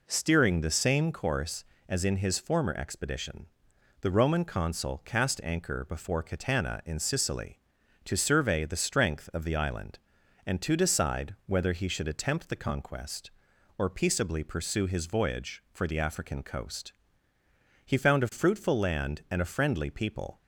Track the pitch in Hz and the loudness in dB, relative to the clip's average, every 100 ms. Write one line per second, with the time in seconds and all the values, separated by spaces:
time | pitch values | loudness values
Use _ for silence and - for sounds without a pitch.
0 | - - - 160 113 85 78 - 123 139 | -4 -2 4 6 6 4 2 2 2 2
1 | 160 151 85 71 76 - - _ - 92 | 0 0 0 0 -2 -8 -14 _ -4 0
2 | 98 95 98 87 - 165 113 - 69 - | 2 2 0 -2 0 0 0 -2 -6 -8
3 | - 69 - - - _ _ _ _ _ | -6 -6 -8 -12 -16 _ _ _ _ _
4 | 98 95 135 170 170 95 82 82 67 65 | 2 4 6 4 0 0 0 -2 -4 -6
5 | - 110 135 - - 85 - 65 65 78 | -4 0 0 -2 -4 -4 -4 -6 -6 -8
6 | - 82 80 - - 131 69 55 - 78 | -2 -2 -2 -6 -2 -2 -2 -6 -6 -4
7 | - 135 - 64 50 - _ _ _ _ | -2 0 -2 -4 -8 -14 _ _ _ _
8 | - 98 - 151 127 80 76 82 - 139 | -4 0 4 4 4 2 0 -2 0 2
9 | 104 73 - 85 80 78 73 55 50 - | 2 0 -6 -4 0 0 0 -2 -10 -16
10 | _ _ _ _ - 92 - 160 180 - | _ _ _ _ -4 -2 0 2 4 4
11 | 78 64 69 98 - 92 90 87 92 - | 2 0 -6 -10 0 2 2 0 -2 -2
12 | 78 76 - 160 - - - 71 - 65 | -4 -2 -2 -2 -4 -6 -2 -4 -6 -12
13 | 62 - - - _ _ _ - 95 - | -10 -12 -12 -20 _ _ _ -2 -2 2
14 | 175 - 95 80 76 90 - 107 95 92 | 0 2 0 0 -2 -6 -2 0 0 0
15 | 82 110 90 62 65 - _ - 87 78 | 0 0 0 -2 -8 -14 _ -4 -2 0
16 | 78 - - 71 - 69 53 - - _ | 0 -4 -6 -8 -6 -8 -8 -10 -12 _
17 | _ _ _ _ _ _ _ _ - 131 | _ _ _ _ _ _ _ _ -2 2
18 | 147 143 120 - 170 214 - 127 95 76 | 6 4 2 4 2 4 0 2 2 2
19 | 69 76 - 90 87 - 147 92 71 - | 0 -4 -4 -2 0 0 0 0 -2 -2
20 | 107 - - - | -6 -4 -10 -10